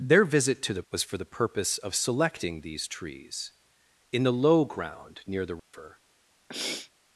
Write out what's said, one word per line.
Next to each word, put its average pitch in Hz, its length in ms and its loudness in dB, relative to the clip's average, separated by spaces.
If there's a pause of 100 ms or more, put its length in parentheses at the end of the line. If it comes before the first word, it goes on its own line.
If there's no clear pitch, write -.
Their 165 220 8
visit 135 380 2
to 113 100 -4
the 92 180 -4
was 90 120 -4
for - 160 -6
the 90 80 -8
purpose - 500 -2
of 101 160 -8
selecting 120 680 -2
these 78 260 -10
trees, - 680 -12 (580)
in 123 120 2
the 127 100 4
low 147 320 6
ground - 640 -10
near 95 180 -2
the 87 100 -6
river. 80 440 -18 (1160)